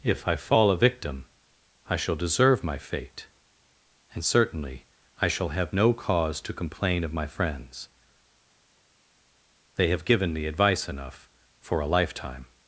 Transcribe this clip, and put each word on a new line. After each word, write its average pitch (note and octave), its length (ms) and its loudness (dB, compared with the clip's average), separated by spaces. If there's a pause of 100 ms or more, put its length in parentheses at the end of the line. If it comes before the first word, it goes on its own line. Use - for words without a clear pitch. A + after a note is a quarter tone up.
If - 240 0
I E2+ 80 2
fall G#2+ 360 4
a F2+ 60 0
victim D#2+ 480 0 (640)
I F2+ 80 0
shall F2 200 -2
deserve A2 480 2
my D2 160 -4
fate, - 480 -10 (880)
and E2+ 100 -6
certainly D#2 600 0 (360)
I F#2+ 60 2
shall F2 220 -2
have E2+ 240 -4
no G#2+ 200 4
cause E2 480 -2
to - 120 -10
complain F2 500 -2
of E2 100 -6
my D#2 140 -4
friends. C#2+ 600 -6 (1900)
They F2+ 140 4
have E2+ 140 0
given F#2+ 300 2
me D#2 120 -4
advice F#2 420 2
enough C#2 420 -12 (300)
for - 180 -2
a D2 80 -2
lifetime." D2+ 600 0 (220)